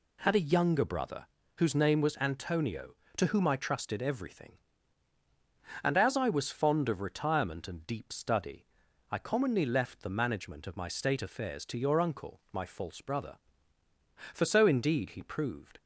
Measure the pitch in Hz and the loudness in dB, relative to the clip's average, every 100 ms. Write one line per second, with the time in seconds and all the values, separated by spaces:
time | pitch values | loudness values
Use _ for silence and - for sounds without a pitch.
0 | _ _ - 202 147 175 175 156 - 85 | _ _ 2 2 4 4 4 2 2 -2
1 | 65 65 - _ _ - 165 143 151 151 | -4 -8 -14 _ _ 0 2 4 4 4
2 | 151 - 139 139 - 170 139 73 65 - | 2 2 -2 -2 -2 0 0 -4 -10 -18
3 | _ - 180 208 170 135 - 139 - 104 | _ 0 2 4 2 2 -2 -4 -2 -2
4 | 131 127 85 - - - _ _ _ _ | -2 -4 -8 -12 -20 -20 _ _ _ _
5 | _ _ _ _ _ _ - - 143 156 | _ _ _ _ _ _ -16 -4 0 4
6 | 240 269 254 151 - - 151 151 123 92 | 4 4 2 0 -2 0 2 4 0 -2
7 | 98 - 151 156 98 82 87 87 78 113 | -4 -4 0 0 0 -4 -10 -12 -8 -8
8 | - - - 110 90 67 _ _ _ _ | -8 -10 0 0 0 -14 _ _ _ _
9 | _ 104 - 233 269 214 135 127 123 - | _ -8 -2 0 2 2 2 0 -2 -6
10 | 98 98 120 104 - 73 92 90 87 - | -6 -2 0 -2 -6 -12 -10 -8 -8 -4
11 | 135 135 95 - 104 73 - 123 135 156 | -2 -2 -6 -6 -6 -8 -8 -4 0 2
12 | 170 143 - - _ 95 92 - 87 - | 0 -4 -12 -16 _ -6 -6 -6 -10 -8
13 | - 139 - - _ _ _ _ _ _ | -6 -6 -6 -16 _ _ _ _ _ _
14 | _ _ - - 165 214 214 131 131 156 | _ _ -18 -2 2 6 6 4 2 0
15 | 92 - - - 143 78 78 - | -2 -10 -8 -4 -4 -6 -14 -20